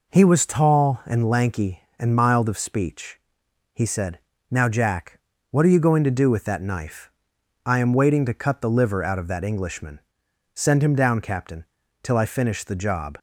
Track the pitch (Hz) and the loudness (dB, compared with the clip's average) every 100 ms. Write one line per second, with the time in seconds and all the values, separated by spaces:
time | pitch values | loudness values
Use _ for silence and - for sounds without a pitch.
0 | _ 175 190 175 - 127 151 147 143 127 | _ 6 6 6 2 0 2 4 2 -2
1 | - 117 113 120 123 113 101 87 _ _ | -4 -2 2 2 0 -2 -4 -6 _ _
2 | 120 117 120 120 113 98 - 110 82 - | 0 2 4 2 0 -4 -6 -4 -6 -8
3 | - - _ _ _ _ _ - 117 - | -20 -20 _ _ _ _ _ -6 -4 -2
4 | 95 85 _ _ _ 127 120 110 113 90 | -6 -8 _ _ _ 0 0 2 0 -2
5 | - _ _ _ _ 131 170 180 160 160 | -8 _ _ _ _ 2 4 4 4 2
6 | 143 127 135 107 - 95 95 92 78 - | 0 2 2 0 -4 -6 -6 -8 -10 -16
7 | - _ _ _ _ _ - 123 120 123 | -20 _ _ _ _ _ -2 0 2 2
8 | 143 147 123 113 143 135 113 120 120 98 | 2 2 -2 -2 -4 -2 0 2 2 0
9 | 85 95 85 90 98 107 90 - 78 73 | -2 -4 -4 -6 -4 -4 -6 -8 -14 -16
10 | _ _ _ _ _ - 151 143 151 139 | _ _ _ _ _ -4 0 2 2 2
11 | 127 113 - 92 - 82 - _ _ _ | 2 0 -4 -8 -8 -16 -16 _ _ _
12 | - 117 110 - 120 101 - 92 104 90 | -2 0 0 -2 -4 -4 -8 -6 -4 -4
13 | 73 76 | -8 -12